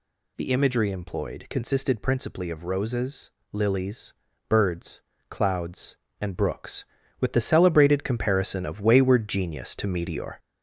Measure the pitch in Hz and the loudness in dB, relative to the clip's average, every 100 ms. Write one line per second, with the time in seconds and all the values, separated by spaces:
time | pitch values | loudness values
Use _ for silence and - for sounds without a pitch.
0 | _ _ _ - 151 127 139 127 104 92 | _ _ _ -8 -2 2 2 2 0 -2
1 | 85 78 64 65 - - 117 135 - 117 | -6 -6 -6 -8 -6 -6 -2 -2 0 0
2 | - 131 - - 90 80 85 95 113 123 | 0 -2 -4 -6 -6 -4 -2 -2 -2 -2
3 | 127 - - _ _ 104 104 98 95 107 | -4 -8 -18 _ _ -2 0 0 -4 -8
4 | - _ _ _ _ 110 98 87 - - | -16 _ _ _ _ 2 2 -2 -10 -16
5 | _ _ _ - 101 92 87 85 - - | _ _ _ 0 0 0 -4 -10 -16 -18
6 | _ _ 104 90 98 - - - - _ | _ _ -6 0 -2 -2 -10 -12 -12 _
7 | _ _ 127 131 - 165 180 156 143 143 | _ _ 0 0 4 4 6 6 4 4
8 | - 117 - 95 95 95 80 95 104 127 | 0 -2 0 0 0 -4 -6 0 4 6
9 | 131 123 107 98 90 73 - - 101 90 | 6 2 2 -4 -2 -6 -10 -6 -2 -2
10 | 85 71 50 - _ _ | -2 -4 -6 -10 _ _